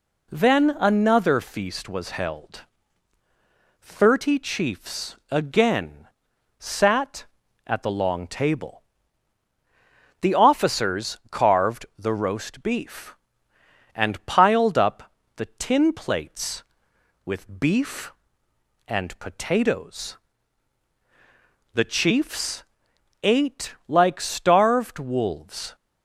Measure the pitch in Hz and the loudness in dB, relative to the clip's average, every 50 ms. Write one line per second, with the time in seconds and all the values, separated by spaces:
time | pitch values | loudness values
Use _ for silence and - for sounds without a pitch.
0 | _ _ _ _ _ _ - 151 190 247 269 285 285 302 294 302 - 202 208 208 | _ _ _ _ _ _ -4 2 4 4 4 4 4 2 2 2 2 2 4 4
1 | 208 220 226 233 175 180 139 120 - - - 110 98 92 - - - - 95 92 | 4 4 4 4 4 2 0 0 -2 -6 -8 -8 -8 -8 -8 -10 -12 -8 -8 -8
2 | 87 - - - 92 82 78 76 - _ - - - _ _ _ _ _ _ _ | -8 -8 -6 -6 -6 -6 -6 -8 -14 _ -20 -20 -20 _ _ _ _ _ _ _
3 | _ _ _ _ _ _ _ _ _ _ _ _ _ _ _ _ _ - - - | _ _ _ _ _ _ _ _ _ _ _ _ _ _ _ _ _ -20 0 4
4 | 202 214 262 - - 294 294 262 - - - - 180 123 95 - _ - - - | 4 4 4 4 0 -2 -2 -2 -4 -8 -6 -4 -4 -4 -6 -8 _ -14 -12 -12
5 | - - - _ _ _ 139 151 151 139 135 214 226 233 185 110 85 76 76 73 | -12 -12 -16 _ _ _ -4 -4 -4 0 0 2 2 2 0 -2 -4 -8 -14 -20
6 | 80 _ _ _ _ _ _ _ _ _ _ _ - - - - 202 202 220 254 | -20 _ _ _ _ _ _ _ _ _ _ _ -14 -12 0 2 2 4 4 2
7 | 277 _ - - - _ _ _ _ _ _ _ _ - 117 107 - 110 101 98 | -2 _ -10 -20 -20 _ _ _ _ _ _ _ _ -6 -6 -4 -4 -4 -2 0
8 | 95 92 90 87 90 - - - 139 151 156 117 85 - - - _ _ _ _ | -2 -2 -2 -4 -6 -10 -6 -4 -2 -2 -2 -4 -8 -16 -16 -20 _ _ _ _
9 | _ _ _ _ _ _ _ _ _ _ _ _ _ _ _ _ _ _ _ _ | _ _ _ _ _ _ _ _ _ _ _ _ _ _ _ _ _ _ _ _
10 | _ _ _ _ - 190 185 160 214 269 - - - 156 - - 117 98 92 101 | _ _ _ _ -2 0 4 6 6 6 6 4 0 -2 0 0 -2 -2 -2 -4
11 | 113 - - _ _ _ - - 123 107 98 92 92 107 117 - - _ _ - | -6 -8 -12 _ _ _ -2 2 4 4 4 4 2 0 -2 -6 -18 _ _ -6
12 | 98 113 110 104 107 95 98 113 - - - - _ 220 240 226 - - - - | -4 -4 -2 0 -2 -2 -2 -4 -8 -14 -16 -8 _ -4 -4 -4 -6 -10 -16 -18
13 | - - - _ _ _ _ _ _ _ _ _ _ _ _ _ _ _ _ - | -20 -20 -20 _ _ _ _ _ _ _ _ _ _ _ _ _ _ _ _ -2
14 | 110 107 101 - _ - - 185 185 202 220 226 233 226 160 127 101 107 - - | -2 -2 -2 -8 _ 0 4 6 6 6 6 2 2 2 2 2 2 2 0 -6
15 | - _ _ _ _ _ _ - 110 - _ _ - - - 285 302 320 320 - | -20 _ _ _ _ _ _ -12 -12 -12 _ _ -4 0 2 4 4 2 0 -2
16 | - - 104 82 76 - _ - - - - - _ _ _ _ _ _ _ _ | -4 -4 -4 -4 -4 -8 _ -12 -10 -10 -10 -12 _ _ _ _ _ _ _ _
17 | _ _ _ _ _ 92 98 - - - 98 92 131 151 190 247 277 - - - | _ _ _ _ _ -8 -8 -8 -8 -18 -6 -2 0 0 2 0 -2 -4 -10 -14
18 | - - _ _ _ _ _ _ _ _ _ _ _ _ _ _ _ - 113 98 | -14 -16 _ _ _ _ _ _ _ _ _ _ _ _ _ _ _ -4 -4 -4
19 | 92 85 - _ - 95 - - - - 165 220 233 226 135 87 85 82 - - | -4 -4 -12 _ -14 -16 -12 -12 -4 -2 -2 0 0 0 -2 -4 -8 -16 -14 -14
20 | - - - _ _ _ _ _ _ _ _ _ _ _ _ _ _ _ _ _ | -14 -14 -14 _ _ _ _ _ _ _ _ _ _ _ _ _ _ _ _ _
21 | _ _ _ _ _ _ _ _ _ _ _ _ _ _ _ 113 113 - - - | _ _ _ _ _ _ _ _ _ _ _ _ _ _ _ -2 -2 0 -2 0
22 | - 190 214 269 320 - - - - - - - - _ _ _ _ _ _ _ | 0 2 2 2 -2 -4 -8 -8 -8 -8 -10 -12 -16 _ _ _ _ _ _ _
23 | _ _ _ _ - 196 233 269 294 277 _ - - - - _ _ - 147 170 | _ _ _ _ 0 2 2 2 0 -2 _ -10 -16 -16 -16 _ _ 0 2 4
24 | 180 185 180 - - - - - - 180 175 190 214 220 240 247 226 - - - | 4 4 0 -6 -10 -10 -10 -2 4 4 6 6 6 4 2 0 -2 -6 -12 -12
25 | 139 127 127 127 117 98 78 73 76 90 - - - - - _ _ _ _ _ | -8 -4 -2 -2 0 -2 -4 -6 -12 -16 -14 -14 -14 -14 -16 _ _ _ _ _